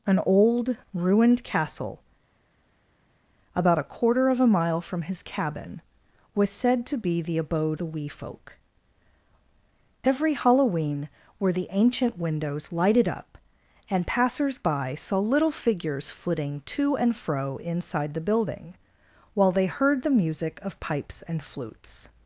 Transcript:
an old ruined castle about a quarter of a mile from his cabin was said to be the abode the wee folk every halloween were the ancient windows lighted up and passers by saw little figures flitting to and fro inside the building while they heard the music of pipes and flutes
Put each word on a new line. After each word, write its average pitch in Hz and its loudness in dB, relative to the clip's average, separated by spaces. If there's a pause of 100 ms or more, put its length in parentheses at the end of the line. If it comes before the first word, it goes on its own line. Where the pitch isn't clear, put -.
an 190 4
old 233 4 (180)
ruined 214 4
castle - -4 (1500)
about 170 4
a 143 -4
quarter 247 2
of 254 2
a 254 6
mile 170 2
from 175 -6
his 170 -6
cabin 151 -6 (540)
was 202 2
said 247 0
to 285 -4
be 170 -2
the 160 -2
abode 156 -2
the 170 -6
wee 156 -8
folk - -14 (1500)
every 277 2
halloween 170 2 (300)
were 185 0
the 175 -2
ancient 233 2
windows 156 -4
lighted 190 4
up - -8 (540)
and 180 0
passers 254 -2
by 139 -2
saw 190 -2
little 285 2
figures 160 -4
flitting 143 -4
to 285 0
and 233 2
fro 135 -4
inside 165 -4
the 160 -4
building 202 -2 (600)
while 190 4
they 190 2
heard 269 0
the 311 0
music 165 0
of - -10
pipes - -6
and 160 -4
flutes - -12 (180)